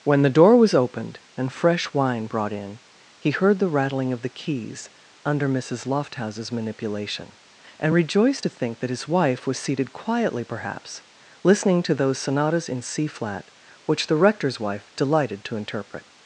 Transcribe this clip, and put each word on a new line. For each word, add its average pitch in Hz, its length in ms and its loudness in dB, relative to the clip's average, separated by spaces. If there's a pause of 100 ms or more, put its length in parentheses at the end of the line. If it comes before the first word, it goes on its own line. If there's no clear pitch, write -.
When 143 200 4
the 143 80 4
door 170 240 8
was 226 180 6
opened 117 460 0 (180)
and 127 160 -4
fresh - 400 0
wine 127 320 0
brought 110 260 -4
in, 101 280 -10 (400)
he 160 100 -4
heard 190 300 2
the 196 100 0
rattling 135 420 0
of 120 120 -6
the 127 100 -6
keys 113 560 -8 (360)
under 147 220 0
Missus 131 380 -4
Lofthouse's 117 680 -6
manipulation, 107 840 -6 (460)
and 156 140 0
rejoiced 202 540 2
to 175 80 -2
think 117 300 -6
that 123 100 -4
his 123 180 -6
wife 151 380 2
was 131 120 -2
seated 131 360 -4
quietly, 220 500 -4
perhaps, - 580 -10 (400)
listening 185 400 4
to 165 120 0
those 135 240 2
sonatas 151 500 0
in 123 140 -6
C - 240 -4
flat 104 440 -8 (360)
which - 220 0
the 160 80 2
rector's 165 440 2
wife 104 360 -6
delighted 135 480 0
to 117 120 -8
interpret. 104 500 -8 (200)